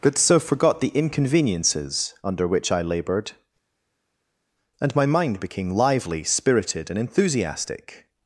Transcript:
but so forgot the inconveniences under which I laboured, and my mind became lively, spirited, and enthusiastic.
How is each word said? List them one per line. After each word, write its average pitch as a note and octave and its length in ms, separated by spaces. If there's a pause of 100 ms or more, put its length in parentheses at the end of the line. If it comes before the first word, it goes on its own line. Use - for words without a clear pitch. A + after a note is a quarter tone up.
but C#3+ 160
so E3+ 220
forgot D3 420
the - 80
inconveniences C3 1200 (100)
under F2+ 240
which F2 240
I F2 100
laboured, E2+ 500 (1500)
and C#3 140
my C#3 120
mind D3 340
became F#2 300
lively, G2+ 520
spirited, G2 680
and F2+ 80
enthusiastic. - 1080 (200)